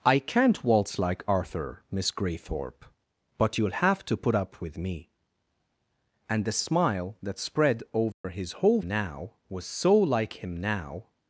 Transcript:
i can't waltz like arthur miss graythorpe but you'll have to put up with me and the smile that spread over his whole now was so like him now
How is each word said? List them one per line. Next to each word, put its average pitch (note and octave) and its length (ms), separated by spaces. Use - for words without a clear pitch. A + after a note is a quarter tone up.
i C3+ 140
can't - 460
waltz A2 340
like F2+ 300
arthur E2+ 640
miss F#2+ 180
graythorpe D#2+ 760
but A2 220
you'll G#2 240
have F#3+ 240
to A#2 100
put A#2 180
up G2 280
with E2 160
me E2+ 320
and G#2+ 160
the A2 60
smile A2 720
that G2 160
spread C3 440
over A2 380
his F2+ 220
whole A3+ 200
now F2+ 540
was F#2 160
so F#3+ 320
like B2+ 460
him F2+ 140
now F2+ 540